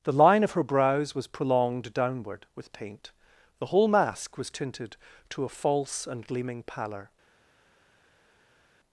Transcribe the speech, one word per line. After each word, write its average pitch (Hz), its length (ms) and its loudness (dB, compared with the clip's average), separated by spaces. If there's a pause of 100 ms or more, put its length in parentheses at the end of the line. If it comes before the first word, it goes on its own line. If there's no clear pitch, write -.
The 156 80 0
line 170 320 8
of 202 100 0
her 170 100 0
brows 139 500 2
was 131 140 -6
prolonged 123 640 0
downward 123 600 -4
with - 180 -16
paint. - 380 -14 (480)
The 127 80 -6
whole 208 200 4
mask 180 480 2
was 131 140 -8
tinted 127 480 -10 (320)
to - 140 -4
a 123 60 -4
false - 580 -2
and 120 180 -10
gleaming 123 380 -6
pallor. 104 480 -10 (1800)